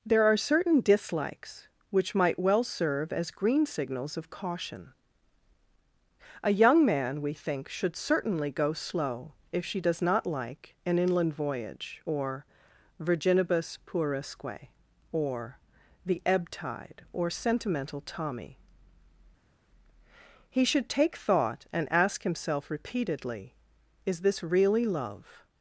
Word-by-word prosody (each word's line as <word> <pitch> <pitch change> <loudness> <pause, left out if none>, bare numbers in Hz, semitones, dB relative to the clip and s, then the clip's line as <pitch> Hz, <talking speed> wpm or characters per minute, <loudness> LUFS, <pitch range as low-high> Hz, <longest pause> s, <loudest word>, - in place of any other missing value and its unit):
There 220 -1 +6
are 215 0 +7
certain 310 - +4
dislikes 205 -1 0 0.2
which 190 0 +1
might 180 -3 +4
well 195 +5 +4
serve 155 -10 -2
as 170 -1 -2
green 260 +12 +2
signals 140 - -5
of 160 0 -8
caution. 180 -2 -7 1.5
A 210 - +3
young 230 +10 +8
man, 140 - +1
we 145 0 -2
think, 145 -2 -6
should 180 -3 -3
certainly 195 - 0
go 145 +2 0
slow 145 -4 -4 0.2
if 175 - -2
she 195 - -3
does 170 -2 0
not 180 +1 +2
like 130 -4 -6
An 175 0 +3
Inland 175 -2 +2
Voyage, 140 -7 -6
or 140 -3 -3 0.6
Virginibus 175 +1 +2
Puerisque, 145 -5 -5 0.4
or 130 -6 -3 0.5
The 180 -2 -1
Ebb 185 -2 +2
Tide - - -10
or 175 -1 -1
Sentimental 170 - -2
Tommy. 145 -6 -7 1.9
He 260 0 +3
should 265 -2 +2
take 300 +4 +2
thought - - +1
and 160 -4 -2
ask 175 +6 +3
himself 155 -5 -2
repeatedly, 150 - -5 0.5
"Is 185 -3 -2
this 200 -1 +2
really 195 +7 +4
love?" 160 - -6
170 Hz, 120 wpm, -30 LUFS, 145-200 Hz, 1.9 s, young